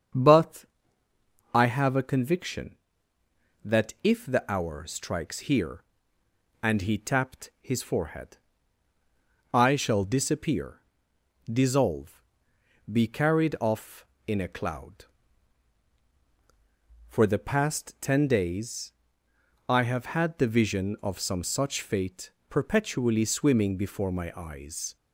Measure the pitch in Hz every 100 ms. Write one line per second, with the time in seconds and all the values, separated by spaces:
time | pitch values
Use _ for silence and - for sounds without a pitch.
0 | _ 127 131 156 156 - _ _ _ _
1 | _ _ _ _ _ 120 120 123 139 131
2 | 127 135 123 180 - - 64 - _ _
3 | _ _ _ _ _ _ 107 110 107 -
4 | 202 226 - 127 - 98 85 76 82 -
5 | - 92 78 - - 131 78 62 _ _
6 | _ _ _ _ _ _ 110 107 95 104
7 | - 135 131 - - _ - 127 - 107
8 | 80 - 62 - _ _ _ _ _ _
9 | _ _ _ _ _ 123 123 143 - 107
10 | 95 127 - 151 - 104 65 - _ _
11 | _ _ _ _ - 117 131 135 117 73
12 | 73 _ _ _ _ _ _ _ - 110
13 | 113 - 147 160 160 - 113 110 - -
14 | _ _ - 104 90 - 95 78 - 101
15 | - _ _ _ _ _ _ _ _ _
16 | _ _ _ _ _ _ _ _ _ -
17 | - - 107 101 - 143 147 - - _
18 | - 139 147 113 87 92 120 - - _
19 | _ _ _ _ _ _ - 127 120 123
20 | - 160 170 - 123 113 107 98 95 104
21 | 104 92 - 92 82 - 143 - - 101
22 | 95 - - _ _ 147 - 214 214 -
23 | 120 110 110 - 147 120 101 92 98 -
24 | 95 92 85 - 85 71 71 - - -
25 | _